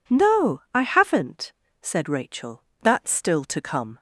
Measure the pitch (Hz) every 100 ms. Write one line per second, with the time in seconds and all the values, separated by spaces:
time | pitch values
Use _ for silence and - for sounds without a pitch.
0 | _ 254 403 440 277 131 _ 247 262 359
1 | 403 254 127 156 - _ _ _ - 180
2 | 151 143 120 - 120 113 _ _ 220 240
3 | - - - 160 135 156 - 143 113 113